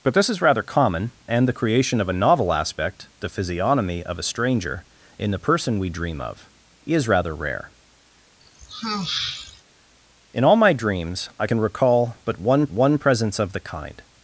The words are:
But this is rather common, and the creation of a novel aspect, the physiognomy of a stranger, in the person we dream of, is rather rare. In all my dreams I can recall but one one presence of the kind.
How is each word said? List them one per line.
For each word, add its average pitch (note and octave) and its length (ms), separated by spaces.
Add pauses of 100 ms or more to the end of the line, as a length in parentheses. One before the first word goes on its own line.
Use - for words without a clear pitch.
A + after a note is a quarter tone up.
But C3 100
this G3 160
is F#3+ 120
rather C3+ 220
common, A2 480 (160)
and A#2+ 200
the B2 60
creation A#2 480
of F#2 80
a F#2 40
novel G2+ 400
aspect, D#2 560 (100)
the F2+ 100
physiognomy F2+ 760
of E2+ 140
a E2+ 60
stranger, A2+ 600 (340)
in G#2 100
the G2 100
person D3 380
we F#2+ 140
dream E2 280
of, A1+ 300 (360)
is D3+ 220
rather F2 280
rare. C#2+ 360 (2500)
In A#2+ 140
all F#3+ 100
my G#3+ 160
dreams F#2+ 560 (100)
I G#2+ 80
can A2+ 160
recall A#2+ 640
but A2 160
one C3+ 320
one C3+ 280
presence A2+ 420
of G2 140
the F#2 80
kind. - 400 (220)